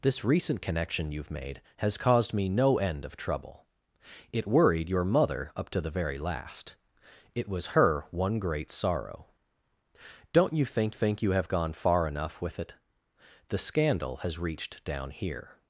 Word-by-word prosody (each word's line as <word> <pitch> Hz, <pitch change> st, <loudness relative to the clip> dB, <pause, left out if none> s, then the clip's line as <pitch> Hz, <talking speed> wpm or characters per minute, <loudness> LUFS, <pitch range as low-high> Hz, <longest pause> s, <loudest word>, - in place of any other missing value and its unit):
This 135 Hz, -1 st, +2 dB
recent 135 Hz, -, +3 dB
connection 80 Hz, -1 st, -2 dB
you've 75 Hz, 0 st, -8 dB
made 70 Hz, -3 st, -8 dB, 0.2 s
has 105 Hz, -1 st, +1 dB
caused 120 Hz, -3 st, +4 dB
me 100 Hz, -3 st, 0 dB
no 130 Hz, +7 st, +4 dB
end 80 Hz, -8 st, -2 dB
of -, -, -12 dB
trouble. -, -, -6 dB, 0.7 s
It -, -, -2 dB
worried 80 Hz, 0 st, +5 dB
your 90 Hz, -1 st, +1 dB
mother 95 Hz, -, +2 dB
up -, -, -6 dB
to -, -, 0 dB
the 80 Hz, -, -5 dB
very 75 Hz, -5 st, -2 dB
last. 85 Hz, +3 st, -6 dB, 0.6 s
It 120 Hz, -, -3 dB
was 90 Hz, -3 st, -4 dB
her -, -, +5 dB
one 95 Hz, +6 st, -1 dB
great 80 Hz, -6 st, -3 dB
sorrow. -, -, -2 dB, 1.1 s
Don't 170 Hz, 0 st, +6 dB
you 150 Hz, -3 st, +3 dB
think 110 Hz, -3 st, -1 dB
think 105 Hz, -1 st, -1 dB
you 100 Hz, -4 st, +2 dB
have 95 Hz, -3 st, +1 dB
gone 85 Hz, -4 st, -1 dB
far 85 Hz, 0 st, +3 dB
enough 75 Hz, +1 st, -6 dB
with -, -, -5 dB
it? -, -, -7 dB, 0.8 s
The -, -, -1 dB
scandal 145 Hz, -, +1 dB
has 85 Hz, -2 st, -5 dB
reached 80 Hz, -3 st, -5 dB
down 70 Hz, -2 st, -6 dB
here. -, -, -8 dB
90 Hz, 170 wpm, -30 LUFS, 80-110 Hz, 1.1 s, Don't